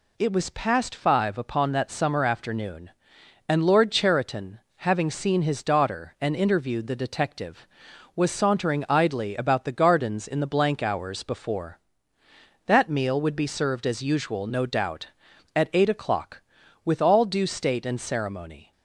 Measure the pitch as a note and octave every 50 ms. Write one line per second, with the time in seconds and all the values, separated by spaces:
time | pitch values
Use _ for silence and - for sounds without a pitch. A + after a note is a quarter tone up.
0 | _ _ _ _ G3+ A3+ F#3+ F#3 - - _ - - A3 A#3 B3+ A#3+ - - -
1 | - F3 C#3+ B2 G#2+ G#2+ G2 A#2+ A#2 - - D3 C#3+ C#3 C3+ C3+ C3+ - - -
2 | E3 D3 D3 C#3+ C#3 A#2+ A#2 - - A#2 A2+ A2 G#2+ G2 E2+ E2 F2 F#2 _ _
3 | _ _ _ - - - _ _ _ - D#3+ D#3+ D#3+ F3 F#3+ G#3+ A3+ G#3 - -
4 | - G3 F3 C#3+ B2+ - - G#2+ G2 F#2 G2+ - _ _ _ _ - F3+ F#3 F3
5 | E3 D#3 - - - G3+ F#3 F#3 D#3 D#3 C#3+ - - - D3 D3+ C#3+ A#2 G2 E2
6 | E2 E2 _ _ C#3 D3 D3+ - G3 G3+ G3+ E3+ C3 C3 A#2+ A2+ A2+ A#2 C3 A#2+
7 | C3 B2 - - D3 - _ - G2+ E2+ E2 - - _ _ _ - - - -
8 | - _ _ - F3 E3+ - - G#3 G3+ G#3 F#3+ - E3 D3 D3 C#3 - C#3+ D3+
9 | E3+ E3 C#3 A#2+ A2 G2+ G2+ - C3 C#3+ C3 B2 _ C#3+ B2 - D#3+ E3+ F3 D#3
10 | B2+ A2 G#2+ G#2+ - - C3+ C#3+ C#3+ C#3 C#3+ C#3+ D3 D3 C#3+ - A#2+ G#2+ G2+ F2+
11 | F2+ F#2+ F#2+ - - - B2 - - A#2+ G#2+ F#2+ E2+ E2 E2 _ _ _ _ _
12 | _ _ _ _ _ _ _ - - _ _ _ _ - G3 B3+ C4 E3+ D3+ C#3
13 | C3 B2+ C3 C#3+ D3+ D#3 D3 D3 D3 C#3+ - - D3+ C3+ C3 B2 - B2+ A#2 -
14 | C3+ C3+ D3+ D3 - - A2+ G2 G2 A2 B2 B2+ B2+ B2+ - A2+ G2+ F2 D#2+ -
15 | - - _ _ _ _ - _ _ _ _ D#3 D#3 - - F3+ G3 G#3 G#3 -
16 | - - A2+ E2 D2 _ - - _ _ _ _ _ _ _ _ _ E3 D#3+ -
17 | D3+ E3 G3 A3 A#3 G3 F3 G3 G3 F3+ - - - C#3+ B2+ A#2+ - B2 B2 A#2+
18 | - - C3 A#2 G#2+ G2+ G2+ F#2 E2+ E2 D#2 D2+ D#2 _ _ _